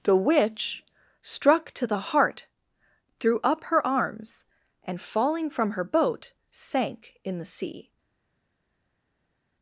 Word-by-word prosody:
The 195 - +5
witch, 215 0 +2 0.4
struck 305 +2 +4
to 250 - -2
the 205 -4 -3
heart, 295 -2 +2 0.7
threw 225 0 +2
up 315 +1 +1
her 320 -2 +3
arms, 230 -4 -2 0.4
and, 180 -2 -7
falling 300 - -1
from 225 -5 0
her 185 -4 -3
boat, 325 - 0 0.2
sank 485 - -1
in 185 -2 -5
the 165 - -3
sea. - - -5
230 Hz, 120 wpm, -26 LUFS, 205-305 Hz, 0.7 s, The